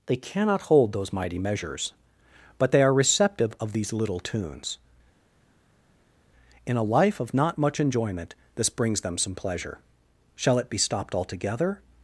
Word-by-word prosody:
They 130 - +1
cannot 195 +9 -1
hold 140 - +6
those 100 -3 -5
mighty 90 -2 -4
measures. 100 +2 -4 0.6
But 130 -1 +2
they 140 -2 +7
are 135 0 +6
receptive 135 - +4
of 110 -2 -6
these 110 -1 -3
little 110 -5 -2
tunes. 95 -7 -6 1.9
In 125 - -1
a 115 - +1
life 190 - +3
of 125 0 -6
not 150 +4 +1
much 145 +1 +1
enjoyment 115 - -2 0.2
this - - +3
brings 110 -4 -1
them 85 -2 -6
some 95 0 0
pleasure. - - -7 0.6
Shall 125 -1 +3
it 120 - -4
be - - -5
stopped - - 0
altogether? 175 +12 -3
120 Hz, 155 wpm, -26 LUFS, 105-145 Hz, 1.9 s, they